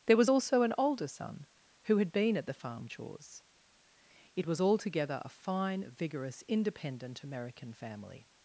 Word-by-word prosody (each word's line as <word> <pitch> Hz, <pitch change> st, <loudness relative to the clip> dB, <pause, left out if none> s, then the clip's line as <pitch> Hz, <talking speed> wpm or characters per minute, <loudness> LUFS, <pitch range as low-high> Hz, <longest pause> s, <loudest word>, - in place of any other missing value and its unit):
There 225 Hz, -1 st, +9 dB
was 240 Hz, +2 st, +7 dB
also 260 Hz, -1 st, +5 dB
an 230 Hz, -2 st, +2 dB
older 270 Hz, -, +2 dB
son, 165 Hz, +2 st, -11 dB, 0.4 s
who 215 Hz, -1 st, +5 dB
had 195 Hz, -5 st, +1 dB
been 210 Hz, +1 st, +3 dB
at -, -, -4 dB
the 135 Hz, -, -4 dB
farm 120 Hz, -3 st, -10 dB
chores. 115 Hz, -, -13 dB, 0.9 s
It 185 Hz, -2 st, -2 dB
was 165 Hz, +1 st, -1 dB
altogether 185 Hz, -8 st, +2 dB
a -, -, -11 dB
fine, 190 Hz, +4 st, -3 dB
vigorous, 135 Hz, -1 st, -7 dB
independent 145 Hz, -, -3 dB
American 125 Hz, -2 st, -10 dB
family. 105 Hz, -2 st, -14 dB
170 Hz, 155 wpm, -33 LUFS, 130-215 Hz, 0.9 s, There